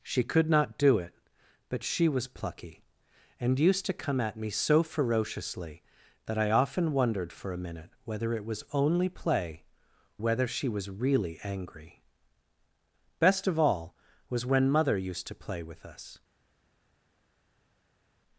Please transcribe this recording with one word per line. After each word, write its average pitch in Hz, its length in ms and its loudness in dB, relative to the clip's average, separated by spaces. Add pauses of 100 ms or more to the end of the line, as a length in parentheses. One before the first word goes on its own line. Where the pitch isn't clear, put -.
She - 200 0
could 160 260 2
not 151 280 2
do 139 200 6
it; 87 160 -4 (560)
but 123 140 -4
she - 260 0
was 131 180 -2
plucky, - 560 -10 (560)
and 127 200 0
used 185 260 2
to - 80 -2
come 135 260 -2
at 110 180 -2
me 110 120 -4
so 151 340 2
ferociously 110 1000 -2 (420)
that 110 120 -4
I 107 140 2
often 139 420 2
wondered 113 380 0
for - 200 -8
a 90 60 -4
minute 85 320 -8 (160)
whether 113 280 -2
it 107 120 -4
was 110 180 -6 (100)
only 170 360 2
play 95 540 -2 (520)
whether 113 320 2
she - 200 -4
was 101 220 -2
really 101 540 0
angry. 92 580 -8 (1160)
Best 190 260 4
of 165 120 2
all 98 360 2 (340)
was 120 180 -2
when 131 240 4
mother 143 280 4
used 92 300 -6
to - 60 -10
play 87 280 -6
with 80 240 -12
us. - 320 -16 (2250)